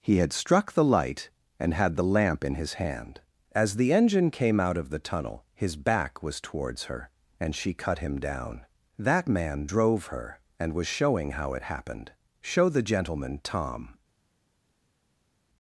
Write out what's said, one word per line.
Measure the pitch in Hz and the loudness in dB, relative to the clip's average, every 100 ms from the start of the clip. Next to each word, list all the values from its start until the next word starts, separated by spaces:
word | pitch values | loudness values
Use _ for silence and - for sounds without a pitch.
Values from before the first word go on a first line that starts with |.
He | - 95 | 6 4
had | 85 | 4
struck | - - 180 - | 0 4 4 4
the | - | 2
light, | 151 104 67 71 - _ _ _ | 4 4 2 -6 -12 _ _ _
and | 87 | 0
had | 80 95 | 2 2
the | 78 | 2
lamp | 92 104 101 76 | 2 4 2 0
in | 71 | -2
his | 69 76 | -4 -6
hand. | - 87 62 53 - _ _ _ | -4 -4 -4 -12 -18 _ _ _
As | 107 110 | 0 0
the | 101 127 | 2 4
engine | 185 233 196 170 | 6 6 4 2
came | - 120 107 | 2 2 4
out | 90 85 | 2 0
of | 69 | -4
the | 76 | -8
tunnel, | - 87 58 55 _ | -4 -4 -6 -10 _
his | _ 98 | _ -6
back | 76 71 110 69 - | -2 0 0 -2 -6
was | 78 - | -8 -8
towards | - 78 65 62 | -8 -6 -4 -6
her, | - 62 62 _ _ _ | -8 -10 -10 _ _ _
and | 82 | -4
she | 76 98 | -2 -4
cut | 85 - 87 | -4 -4 -2
him | 80 69 | -2 -4
down. | 69 67 58 60 - _ _ - | -4 -6 -8 -12 -16 _ _ -4
That | 107 175 175 | 0 0 2
man | 95 82 71 | 0 0 -4
drove | 73 104 110 110 82 | -2 2 4 2 -2
her, | 65 58 - _ _ | -10 -10 -14 _ _
and | 82 | -4
was | 80 85 | -2 -4
showing | - 147 110 71 | 0 0 2 -2
how | 73 71 | -4 -4
it | 65 | -4
happened. | - 69 - 57 - _ _ _ | -6 -8 -8 -12 -12 _ _ _
Show | - - 180 | -2 4 4
the | 143 | 4
gentleman, | 107 104 90 78 65 73 | 2 0 0 -4 -4 -6
Tom." | - 98 67 60 - - _ _ _ _ _ _ _ _ _ _ _ _ _ _ _ _ | -4 -4 -4 -6 -12 -18 _ _ _ _ _ _ _ _ _ _ _ _ _ _ _ _